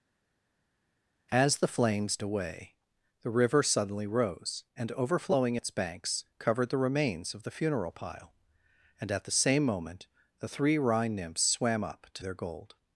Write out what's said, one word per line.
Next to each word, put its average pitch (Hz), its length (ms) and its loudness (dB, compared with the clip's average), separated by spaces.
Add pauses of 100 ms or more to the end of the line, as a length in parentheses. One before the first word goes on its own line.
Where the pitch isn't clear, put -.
(1300)
As 131 260 6
the 170 100 2
flames 104 540 0
away, 92 520 -4 (480)
the 123 80 -4
river 120 320 4
suddenly 104 440 0
rose, 107 580 -2 (120)
and 113 160 -6
overflowing 131 640 0
its - 160 -6
banks, - 540 -4 (160)
covered 117 300 0
the 139 60 0
remains 131 580 0
of 104 100 -14
the 120 80 -8
funeral 131 400 -2
pile; - 420 -12 (680)
and 101 120 -4
at 95 100 -2
the - 80 -12
same 139 340 4
moment, 90 440 -4 (320)
the 110 80 -6
three 147 280 2
Rhine 113 380 2
nymphs 82 280 -4
swam 113 420 2
up - 300 -10
to - 100 -12
their 92 120 -6
Gold. 87 420 -10 (200)